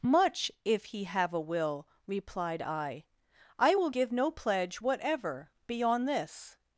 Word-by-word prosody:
"Much, 345 +7 +5
if 220 -2 +2
he 210 -3 -7
have 180 -1 0
a 170 - -1
will," 155 -2 -2 0.2
replied 185 -4 -4
I. 155 -1 -5 0.5
"I 350 - +8
will 375 -4 +3
give 255 -3 0
no 260 +5 +2
pledge 195 - -1
whatever, 200 - -2 0.2
beyond 235 +2 +1
this. 290 - -4
200 Hz, 140 wpm, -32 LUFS, 165-255 Hz, 0.5 s, I